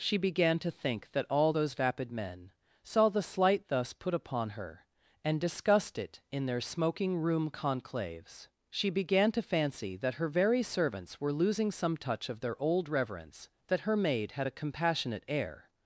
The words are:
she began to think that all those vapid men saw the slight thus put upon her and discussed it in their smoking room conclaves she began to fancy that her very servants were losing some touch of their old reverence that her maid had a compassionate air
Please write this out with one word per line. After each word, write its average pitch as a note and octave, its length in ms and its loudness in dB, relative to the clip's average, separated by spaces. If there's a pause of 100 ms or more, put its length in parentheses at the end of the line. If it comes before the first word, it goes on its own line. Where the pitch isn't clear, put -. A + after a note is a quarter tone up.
she - 140 0
began E3+ 420 4
to E3+ 120 -2
think A#2+ 400 -4
that C3+ 180 -2
all D3+ 240 4
those D3+ 220 0
vapid B2+ 360 -2
men F#2 440 -8 (300)
saw A3 260 4
the G3+ 120 0
slight F#3+ 460 2
thus B2+ 240 -2
put - 220 -4
upon A#2+ 380 -4
her F2+ 360 -12 (380)
and D#3 160 0
discussed G3 580 2
it - 220 -10 (100)
in C#3 140 -2
their B2 160 0
smoking E3+ 560 -2
room D#3+ 340 0
conclaves A#2 960 -6 (220)
she - 220 -2
began F#3+ 420 2
to - 180 -4
fancy C3+ 460 -2
that B2+ 180 -2
her D#3+ 140 -2
very G#3 340 2
servants A2 560 -2
were C#3+ 140 -2
losing G3+ 400 2
some E3 240 -2
touch - 320 -4
of A2+ 100 -6
their A#2 220 -4
old E3 260 0
reverence G#2+ 600 -4 (180)
that F#3 140 0
her G#3+ 160 2
maid C3+ 340 2
had C3+ 160 -2
a C3 60 0
compassionate D3+ 760 -2
air A2 440 -4 (140)